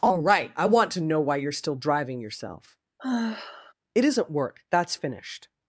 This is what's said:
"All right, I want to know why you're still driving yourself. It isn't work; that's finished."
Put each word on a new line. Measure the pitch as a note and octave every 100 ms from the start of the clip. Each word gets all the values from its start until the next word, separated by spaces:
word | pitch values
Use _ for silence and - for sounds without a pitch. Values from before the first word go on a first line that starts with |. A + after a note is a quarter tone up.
"All | - F3+
right, | D#3+ G3 B2 -
I |
want | F#3+ A3+ G#3+
to | F#3
know | D#3+ D#3
why | C#3+
you're | C#3+ C#3+
still | C#3+ -
driving | C3 D3 D3 C3 B2+
yourself. | G#2+ - G#2 E2 _ _ _ _ C4 A#3+ A3+ A3 - - - _ _
It | -
isn't | C#4+ B3 F3
work; | D3 C3 - _
that's | F3 F3
finished." | - C#3+ A#2 - - - _